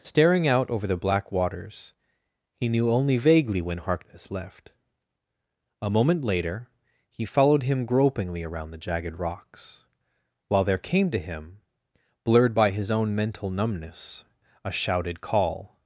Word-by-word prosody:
Staring 165 +2 +4
out 130 -1 +3
over 105 -3 -3
the 95 -2 -1
black 100 +2 -1
waters, 90 -2 -5 0.6
he 120 - -2
knew 115 0 +1
only 130 +3 +3
vaguely 125 - +4
when 85 0 -5
Harkness 85 - -7
left; - - -10 1.1
a 105 -1 -3
moment 140 - +3
later 95 +4 -3 0.4
he 115 - -8
followed 140 +5 +4
him 130 -1 -1
gropingly 120 -9 +1
around 80 -1 -8
the 80 -1 -15
jagged 85 0 -5
rocks, 85 -7 -9 0.6
while 100 -1 +3
there 95 -1 0
came 185 0 +1
to - - -1
him, 80 +2 -11 0.6
blurred 120 0 +5
by 110 -3 +5
his 100 0 -5
own 110 -1 0
mental 105 -2 -3
numbness, 95 -5 -6 0.4
a - - -5
shouted 90 -2 -2
call... - - -2
105 Hz, 145 wpm, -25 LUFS, 90-125 Hz, 1.1 s, blurred